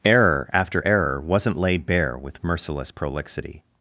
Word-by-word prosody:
Error 105 - +5
after 95 0 +1
error 95 -10 +3
wasn't 95 - 0
laid 90 -2 0
bare 90 -9 +1
with 70 +1 -14
merciless 85 -5 -3
prolixity. 75 0 -7
85 Hz, 140 wpm, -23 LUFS, 70-95 Hz, -, Error